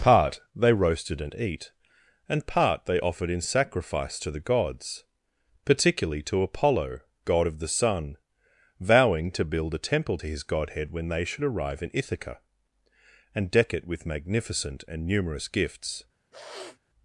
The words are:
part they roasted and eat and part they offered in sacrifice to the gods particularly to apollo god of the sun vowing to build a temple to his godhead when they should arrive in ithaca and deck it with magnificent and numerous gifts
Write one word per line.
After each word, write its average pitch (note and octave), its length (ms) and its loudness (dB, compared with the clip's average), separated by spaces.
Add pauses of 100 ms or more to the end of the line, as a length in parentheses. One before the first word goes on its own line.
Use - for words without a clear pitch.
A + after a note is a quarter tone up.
part F#2 400 6 (140)
they A#2 180 6
roasted E2 480 2
and D2 140 -6
eat G2+ 380 -8 (540)
and D3+ 200 -2
part B2+ 380 2
they F2+ 140 2
offered F2 300 0
in F2 100 0
sacrifice - 800 -2
to E2 100 -6
the D2+ 80 -6
gods D#2+ 640 -2 (600)
particularly E2+ 600 2
to F#2+ 180 0
apollo F2 600 0 (220)
god E2+ 240 4
of D#2+ 140 -2
the E2 80 -4
sun E2 480 0 (640)
vowing F#2 540 4
to G2 100 -2
build D#2+ 320 -2
a D#2+ 100 -8
temple D3 320 -2
to D#2 100 -10
his D#2 160 -6
godhead D#2 500 -4
when E2 160 -4
they E2+ 160 -2
should - 200 -6
arrive D2+ 360 -4
in F2 140 -6
ithaca - 460 -6 (920)
and G2 160 -2
deck A#2 220 4
it E2+ 140 -4
with E2+ 180 -6
magnificent D#2+ 840 -4
and E2 180 -6
numerous F2 400 0
gifts - 560 -4 (1040)